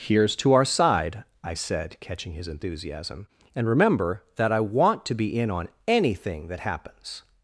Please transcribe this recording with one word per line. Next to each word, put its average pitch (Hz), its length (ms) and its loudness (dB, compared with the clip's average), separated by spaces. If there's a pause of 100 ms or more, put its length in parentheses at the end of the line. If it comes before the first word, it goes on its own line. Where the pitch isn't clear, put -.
"Here's 107 340 4
to 135 160 4
our 131 120 6
side," 107 600 2 (180)
I 85 100 -6
said, 82 460 -4
catching - 340 -10
his 82 140 -8
enthusiasm. 78 800 -8 (260)
"And 117 140 0
remember 117 560 2 (120)
that 113 160 2
I 110 80 2
want 120 460 2
to 123 100 -4
be 110 240 -2
in 113 120 0
on 87 180 -4 (180)
anything 101 600 0
that 87 140 -8
happens." - 600 -10 (200)